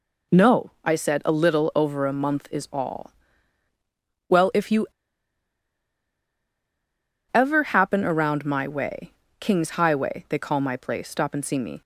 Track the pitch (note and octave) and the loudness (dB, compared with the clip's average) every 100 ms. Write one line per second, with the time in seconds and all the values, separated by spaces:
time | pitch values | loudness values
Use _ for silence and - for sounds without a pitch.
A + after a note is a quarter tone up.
0 | _ _ _ F3 A3 G#3+ - _ - D#3+ | _ _ _ 6 6 4 -2 _ -2 -2
1 | - D3 - D#3 E3+ D#3 D#3 - D3+ C#3+ | 0 -2 0 2 2 2 0 0 0 -2
2 | C#3 C#3 C#3+ C#3+ - D3+ - C#3+ B2+ - | -4 -2 -2 -4 -6 -10 -8 -8 -8 -10
3 | - _ _ _ _ _ _ _ _ _ | -16 _ _ _ _ _ _ _ _ _
4 | _ _ _ F3+ F#3 G3+ - A3 - _ | _ _ _ 4 4 0 0 -2 -2 _
5 | _ _ _ _ _ _ _ _ _ _ | _ _ _ _ _ _ _ _ _ _
6 | _ _ _ _ _ _ _ _ _ _ | _ _ _ _ _ _ _ _ _ _
7 | _ _ _ A3 C4+ D4+ C#4+ G3 F#3 G3 | _ _ _ 2 4 0 2 2 2 0
8 | F#3+ D#3+ D3+ D3 C#3+ C#3 C#3 D3 A#2+ - | 0 0 0 0 -2 -4 -4 -4 -6 -8
9 | - _ _ _ - F#3 D#3+ - E3 C#3+ | -14 _ _ _ -2 0 0 0 2 2
10 | - - - D3 - D3 C#3 B2+ - A2 | -2 -6 -6 -6 -2 -2 -2 -4 -6 -8
11 | - - D3 D3 C#3 C#3 G2+ C#2+ | -6 -4 -4 -4 -4 -4 -4 -10